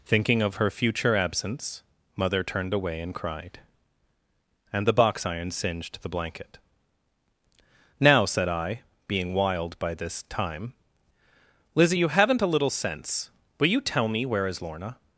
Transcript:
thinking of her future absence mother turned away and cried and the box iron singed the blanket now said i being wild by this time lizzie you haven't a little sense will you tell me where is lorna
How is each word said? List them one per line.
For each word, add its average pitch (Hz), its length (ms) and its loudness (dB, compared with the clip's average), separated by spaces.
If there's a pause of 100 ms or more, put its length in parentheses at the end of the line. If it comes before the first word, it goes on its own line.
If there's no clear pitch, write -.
thinking 113 360 4
of 104 140 0
her 104 160 2
future 113 440 0
absence 95 680 -4 (320)
mother 95 280 0
turned 95 300 -4
away 87 280 -2
and 87 120 -8
cried 82 460 -8 (1120)
and 101 160 0
the 113 60 4
box 110 320 4
iron 85 260 -4
singed 85 500 -6
the - 80 -8
blanket 82 480 -8 (1400)
now 135 260 10
said 92 220 0
i 87 340 -2 (260)
being 92 260 -2
wild 92 440 0
by 85 160 -4
this 85 300 -8
time 95 500 -8 (1000)
lizzie 170 240 4
you 170 120 2
haven't 214 320 2
a 202 60 2
little 147 220 0
sense - 600 -8 (280)
will 147 80 4
you 226 140 2
tell 120 260 0
me 110 180 -2
where 104 220 0
is 92 140 -6
lorna 85 380 -10 (180)